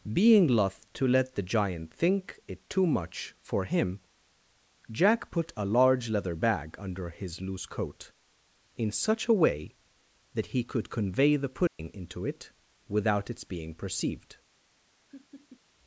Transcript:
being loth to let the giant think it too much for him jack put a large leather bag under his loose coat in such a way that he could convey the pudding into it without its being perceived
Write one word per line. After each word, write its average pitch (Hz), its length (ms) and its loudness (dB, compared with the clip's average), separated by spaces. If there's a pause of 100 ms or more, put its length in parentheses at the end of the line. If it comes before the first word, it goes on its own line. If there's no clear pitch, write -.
(100)
being 202 360 6
loth 110 480 2
to 135 120 0
let 127 300 2
the 101 60 -2
giant 90 500 -2
think 185 560 -2
it - 220 -12
too 185 160 2
much 110 560 -2
for 98 240 -2
him 101 340 -2 (920)
jack 196 400 2
put 165 240 -2
a 104 100 -2
large 123 420 4
leather 92 280 0
bag 82 420 -2
under 92 320 -6
his 85 300 -10
loose 95 260 -6
coat - 460 -8 (640)
in 107 160 -2
such - 340 0
a 233 60 4
way 101 420 2 (600)
that 113 120 -2
he 127 160 -2
could - 260 -4
convey 120 460 2
the 139 140 -2
pudding 101 400 -4
into 90 360 -10
it - 280 -8 (360)
without 104 420 0
its 120 120 -10
being 80 300 -8
perceived - 640 -6 (1500)